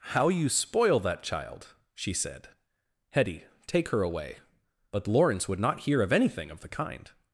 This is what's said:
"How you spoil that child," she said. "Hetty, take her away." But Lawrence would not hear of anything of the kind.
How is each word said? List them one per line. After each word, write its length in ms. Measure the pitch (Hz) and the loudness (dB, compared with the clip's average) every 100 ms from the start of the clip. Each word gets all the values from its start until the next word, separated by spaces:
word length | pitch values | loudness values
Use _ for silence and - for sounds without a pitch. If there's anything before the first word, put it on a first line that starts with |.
"How 260 | - 127 147 | -2 2 2
you 220 | 185 143 | 4 2
spoil 500 | - - 226 226 131 | 0 0 2 4 4
that 240 | 92 85 | 2 -4
child," 520 | - 80 62 - - _ _ | -4 -6 -6 -14 -18 _ _
she 200 | - - | -8 -4
said. 360 | 87 - 65 - _ _ _ _ _ _ | -2 -4 -8 -20 _ _ _ _ _ _
"Hetty, 360 | 147 110 80 - _ - | 0 0 -4 -16 _ -2
take 240 | 175 165 | -2 0
her 120 | 113 | 0
away." 360 | 92 85 69 - _ _ _ _ _ | 0 -2 -8 -14 _ _ _ _ _
But 140 | 104 104 | -4 2
Lawrence 420 | 117 170 95 - | 4 4 2 -2
would 120 | 95 | -2
not 220 | 117 - | -2 -2
hear 200 | - 143 | 0 2
of 100 | 98 | 4
anything 380 | 160 254 - 76 | 4 2 0 -10
of 120 | 76 | -12
the 60 | - | -10
kind. 420 | - 156 123 - _ _ | -8 -8 -8 -16 _ _